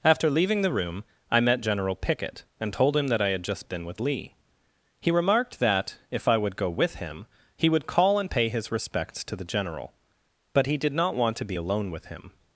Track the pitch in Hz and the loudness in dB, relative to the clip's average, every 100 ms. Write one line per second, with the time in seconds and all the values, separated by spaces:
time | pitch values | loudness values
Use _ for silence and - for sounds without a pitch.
0 | 156 156 156 143 190 208 196 120 87 87 | 4 4 2 2 0 0 0 0 -2 -6
1 | - _ _ 117 120 127 110 101 95 95 | -10 _ _ 2 2 2 0 0 -2 -2
2 | - - - - - _ 107 - 135 147 | -2 -2 -6 -10 -20 _ -6 2 2 2
3 | 143 113 101 95 87 95 - 87 85 87 | 0 0 0 -2 -4 -6 -6 -8 -8 -4
4 | 131 139 - _ _ _ _ _ _ _ | -4 -4 -8 _ _ _ _ _ _ _
5 | - 170 175 220 247 - 117 98 - - | 0 2 2 2 0 0 2 2 -2 -12
6 | _ 120 - 113 104 98 92 85 170 - | _ -2 2 2 0 -2 -2 0 -2 -2
7 | 82 78 - _ _ _ 160 156 - - | -8 -8 -14 _ _ _ 2 2 2 4
8 | 190 202 190 123 117 113 - 110 - 90 | 4 4 0 0 0 0 -2 -4 -2 -4
9 | 80 - - 95 90 107 95 78 60 _ | -4 -8 -8 -8 -4 -2 -2 -6 -10 _
10 | _ _ _ _ _ 143 123 147 147 147 | _ _ _ _ _ 2 2 0 0 0
11 | 180 120 117 110 101 90 85 104 98 80 | 0 2 0 0 -4 -4 0 -2 -2 -6
12 | - 82 - _ _ | -10 -14 -14 _ _